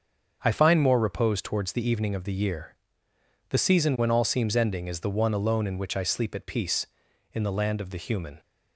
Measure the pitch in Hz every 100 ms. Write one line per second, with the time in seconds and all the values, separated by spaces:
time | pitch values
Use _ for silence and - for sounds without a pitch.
0 | _ _ _ _ 117 - 156 170 139 127
1 | 107 - 113 104 - 107 95 - 120 110
2 | 107 98 92 95 101 80 82 _ _ _
3 | _ _ _ _ _ - - 185 151 127
4 | 117 117 117 127 113 117 113 92 87 85
5 | 104 101 113 104 107 113 104 95 95 98
6 | 92 - 113 101 - 123 90 - - _
7 | _ _ _ 113 104 98 107 107 95 92
8 | - 104 78 71 _ _ _